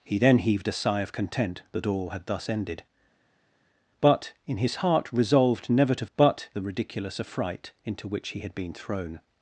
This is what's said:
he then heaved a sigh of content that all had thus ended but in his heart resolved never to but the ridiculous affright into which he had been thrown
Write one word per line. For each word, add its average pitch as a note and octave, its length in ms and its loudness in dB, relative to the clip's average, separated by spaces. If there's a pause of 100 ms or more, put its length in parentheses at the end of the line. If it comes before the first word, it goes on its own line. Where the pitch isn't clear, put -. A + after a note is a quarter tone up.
he G2+ 140 -2
then B2 220 8
heaved G2+ 280 0
a G#2 60 -2
sigh G#2 280 0
of G2 120 -6
content G2 480 -4 (100)
that G#2 160 -4
all F#2+ 220 -2
had F2+ 160 -10
thus G2 240 -4
ended F#2 320 -4 (1200)
but - 320 4 (140)
in B2 120 -4
his A#2 180 0
heart E3+ 360 0
resolved B2 560 4
never B2+ 260 4
to A#2 220 -4
but C#3+ 380 4
the G2+ 100 -6
ridiculous G2 580 -6
affright - 520 -6 (120)
into G#2 240 -8
which G2 200 -6
he - 100 -10
had F#2+ 160 -10
been F2 180 -6
thrown F2 480 -6 (200)